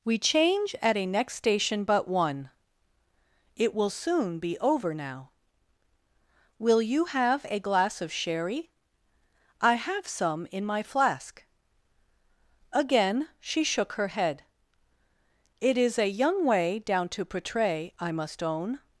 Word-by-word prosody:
"We 230 0 +1
change 360 - +3
at 225 -1 +3
a 195 - -1
next 205 +7 -1
station 210 -1 +1
but 205 -2 +2
one. 155 -7 -1 1.1
It 225 0 +1
will 210 -1 +1
soon 210 - -2
be 170 0 -4
over 255 - +1
now. 135 -3 -10 1.3
Will 225 0 +5
you 270 +9 +1
have 265 -2 +1
a 210 - -2
glass 195 -1 +1
of 170 -2 -6
sherry? 175 - -3 0.9
I 235 0 +6
have 360 +10 -4
some 170 - -3
in 190 +2 -5
my 210 0 -2
flask." 270 +4 0 1.3
Again 260 0 +2
she 320 - -1
shook 215 -10 0
her 205 -2 -2
head. - - -2 1.2
"It 255 +1 +2
is 245 -1 +2
a 215 -3 +3
young 295 - +1
way 200 -4 +2
down 185 -5 -1
to 195 +1 -5
Portray, 180 -2 -2
I 170 -1 -4
must 155 +1 -6
own." 170 - -4
210 Hz, 135 wpm, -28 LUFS, 180-255 Hz, 1.3 s, I